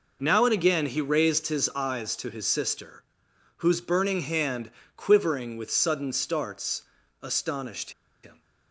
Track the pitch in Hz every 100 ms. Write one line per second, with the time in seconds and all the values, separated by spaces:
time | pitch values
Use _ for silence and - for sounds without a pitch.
0 | _ _ 139 196 240 214 175 175 147 135
1 | 139 151 160 151 - 151 - 139 135 123
2 | 107 - 117 110 101 - 123 - 85 -
3 | _ _ _ _ _ _ 170 156 - 180
4 | 196 190 143 165 143 123 110 - - -
5 | - 202 165 139 120 113 110 - 165 147
6 | 139 123 - 160 110 98 - - _ _
7 | _ _ 135 - - 139 127 98 - -
8 | _ _ - - _ _ _